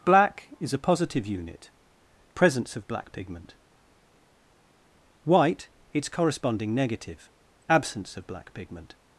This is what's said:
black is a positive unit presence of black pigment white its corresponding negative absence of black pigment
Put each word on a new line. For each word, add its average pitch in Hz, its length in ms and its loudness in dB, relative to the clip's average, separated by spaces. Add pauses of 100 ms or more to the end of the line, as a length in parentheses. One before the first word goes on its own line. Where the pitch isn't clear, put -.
black 196 460 4 (100)
is 147 140 -4
a 139 60 -2
positive 156 480 0
unit 87 420 -10 (640)
presence 139 420 2
of 101 120 -12
black 107 240 -8
pigment 90 420 -14 (1700)
white 165 440 4 (240)
its 143 160 -4
corresponding 117 680 -2
negative 117 520 -6 (400)
absence 135 480 0
of 92 120 -14
black 87 260 -14
pigment 87 420 -14 (240)